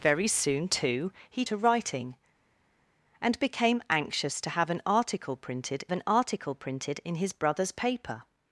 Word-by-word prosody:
Very 155 +7 +4
soon 145 -5 +3
too 150 +1 +1 0.2
he 255 0 -2
to 215 -2 -2
writing, 205 - +1 1.1
and 235 0 +1
became 240 -3 +3
anxious 145 -2 +1
to - - -3
have 170 -1 +1
an 170 - -2
article 200 - +1
printed 125 +2 -6
an 180 0 -2
article 210 - +2
printed 135 +2 -6
in 170 0 -4
his 190 +2 -2
brother's 155 +5 0
paper. 245 0 -3
180 Hz, 150 wpm, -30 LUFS, 140-230 Hz, 1.1 s, Very